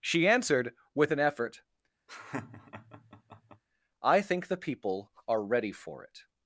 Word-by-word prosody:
She 170 +2 +3
answered 215 - +4 0.2
with 150 +1 +3
an 155 - +1
effort: 145 -6 0 2.4
"I - - +6
think 180 -3 -2
the 185 - -2
people 100 - -6 0.2
are 110 -2 +1
ready 105 -1 0
for - - -15
it." - - -21
145 Hz, 120 wpm, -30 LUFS, 115-180 Hz, 2.4 s, I